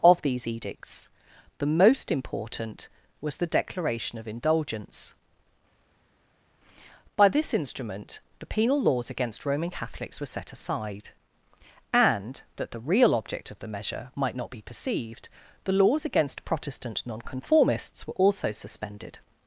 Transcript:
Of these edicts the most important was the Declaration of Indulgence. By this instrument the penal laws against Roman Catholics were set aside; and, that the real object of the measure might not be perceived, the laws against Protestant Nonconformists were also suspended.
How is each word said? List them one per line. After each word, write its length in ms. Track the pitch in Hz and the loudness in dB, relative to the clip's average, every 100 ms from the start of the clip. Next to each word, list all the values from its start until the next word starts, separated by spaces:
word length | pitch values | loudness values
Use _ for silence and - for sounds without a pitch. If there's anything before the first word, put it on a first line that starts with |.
Of 200 | 175 175 | 8 6
these 240 | 143 123 117 | 2 0 -2
edicts 640 | 113 101 - - - - _ _ - - _ | -4 -8 -8 0 0 0 _ _ -20 -20 _
the 80 | 147 | 0
most 440 | 160 202 269 - | 6 6 6 0
important 760 | 139 - 113 113 - 110 - - _ _ _ | -4 -2 -8 -6 -8 -8 -10 -16 _ _ _
was 140 | 151 | -4
the 100 | - | -2
Declaration 720 | 170 147 - - 160 117 - 117 | 0 0 -2 -4 -4 -4 -6 -8
of 100 | 110 | -8
Indulgence. 880 | 117 156 160 151 107 - - - - _ _ _ _ _ _ _ _ _ _ _ _ _ _ _ - - - - - | -4 0 0 0 -8 -6 -6 -6 -10 _ _ _ _ _ _ _ _ _ _ _ _ _ _ _ -20 -20 -20 -10 4
By 120 | 202 | 6
this 220 | 277 311 | 6 2
instrument 680 | 208 143 - 117 101 - - _ _ | 0 -2 -4 -6 -8 -10 -14 _ _
the 60 | |
penal 340 | - - 226 285 | -4 0 2 4
laws 300 | 190 127 120 | 2 2 -2
against 360 | - 120 - | -2 -4 -4
Roman 260 | 143 143 170 | -2 -2 -2
Catholics 500 | - - - 113 - | -6 -10 -8 -8 -6
were 80 | 143 | -4
set 240 | - - | -4 -6
aside; 600 | - - 143 107 101 - _ _ _ _ _ - - _ | -6 -4 -4 -4 -8 -14 _ _ _ _ _ -20 -20 _
and, 480 | 240 202 107 104 135 - - | 2 4 2 -4 -12 -14 -8
that 160 | 127 | -8
the 80 | 117 | -6
real 340 | 123 214 226 | 0 4 6
object 360 | 120 - - - | 4 -2 -8 -8
of 80 | 117 | -10
the 100 | 110 | -8
measure 420 | 101 - 113 123 | -6 -6 -8 -8
might 200 | - 127 | -4 -4
not 160 | 120 113 | -2 -8
be 120 | 110 | -10
perceived, 680 | - - - 190 113 113 - - - _ | -8 -4 -2 -2 -4 -10 -16 -20 -20 _
the 80 | - | -2
laws 320 | 190 208 302 | 4 6 4
against 400 | 254 175 143 - | 2 2 2 -4
Protestant 580 | - 156 - - 123 110 - | -4 -2 -2 -4 -4 -6 -6
Nonconformists 1040 | 113 - 131 - 311 190 113 - - - | -8 -6 -8 4 6 6 2 -2 -6 -6
were 80 | - | 2
also 380 | 190 196 110 | 2 4 0
suspended. 680 | - - - 104 104 104 - _ _ | 0 0 -2 -2 -8 -12 -14 _ _